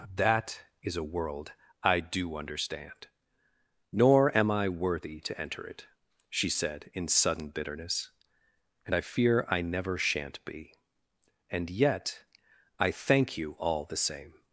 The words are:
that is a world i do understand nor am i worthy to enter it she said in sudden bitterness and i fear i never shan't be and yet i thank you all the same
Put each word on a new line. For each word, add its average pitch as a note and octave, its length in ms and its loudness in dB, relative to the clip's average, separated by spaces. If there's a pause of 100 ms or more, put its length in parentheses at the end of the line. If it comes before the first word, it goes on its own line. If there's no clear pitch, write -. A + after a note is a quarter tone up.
(140)
that A2 500 2 (160)
is F2 160 -4
a E2 60 -2
world D#2 500 -6 (300)
i F#2 160 4
do E2 360 -4
understand D2+ 720 -8 (840)
nor C3+ 440 6
am G#2+ 140 6
i G#2 200 2
worthy E2 520 -2
to - 180 -8
enter - 260 -8
it - 220 -16 (420)
she - 200 -2
said D2+ 440 -4
in F2 140 -4
sudden D#2+ 420 2
bitterness D2+ 600 -6 (760)
and - 100 0
i F2 80 2
fear A#2+ 480 2
i F2+ 120 0
never F2+ 380 -2
shan't - 460 -4
be D#2+ 300 -14 (760)
and E2+ 200 -2
yet G#2+ 540 0 (540)
i F#2 120 4
thank - 460 2
you D2+ 160 -6
all D#2+ 320 0
the D#2+ 120 -8
same D#2 440 -6 (120)